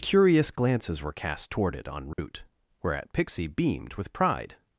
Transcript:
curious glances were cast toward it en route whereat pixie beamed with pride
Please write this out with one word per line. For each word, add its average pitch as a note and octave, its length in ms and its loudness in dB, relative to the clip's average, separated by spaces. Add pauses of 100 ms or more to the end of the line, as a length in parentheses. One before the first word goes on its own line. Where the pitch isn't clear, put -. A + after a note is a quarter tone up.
curious F#3 480 6
glances A#2+ 540 0
were D2+ 100 -6
cast - 380 -6
toward G2 240 0
it - 120 -10
en C2+ 200 -8
route - 340 -8 (400)
whereat D2+ 300 -4
pixie F#2 360 -2
beamed C#3+ 480 -2
with - 180 -8
pride C3+ 420 -2 (220)